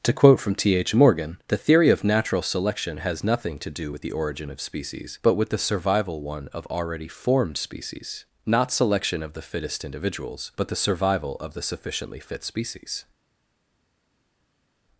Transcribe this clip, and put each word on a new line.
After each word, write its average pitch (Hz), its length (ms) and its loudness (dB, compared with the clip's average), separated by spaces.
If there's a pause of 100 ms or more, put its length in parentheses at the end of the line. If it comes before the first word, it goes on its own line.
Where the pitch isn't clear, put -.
To - 80 2
quote 135 260 10
from 98 160 -2
T 98 200 2
H 90 200 0
Morgan,"... 90 420 6 (120)
the - 120 0
theory 156 300 6
of 92 120 4
natural 104 380 2
selection 87 580 -2
has 85 240 -4
nothing 98 380 -2
to 87 100 -8
do 76 220 -6
with 73 140 -8
the - 100 -6
origin 76 380 -4
of 69 100 -10
species, - 640 -10
but 107 140 6
with 107 120 0
the 107 100 -2
survival 95 600 0
one 73 320 -8
of 82 140 -8
already 82 420 -4
formed 123 480 0
species. - 720 -10 (200)
Not 120 280 2
selection 98 500 0
of 78 80 -8
the 80 100 -10
fittest 78 440 -6
individuals, 73 720 -6
but 98 100 -2
the 107 80 -4
survival 92 640 0
of 78 140 -10
the - 80 -8
sufficiently - 580 -8
fit - 240 -10
species." - 640 -8 (1900)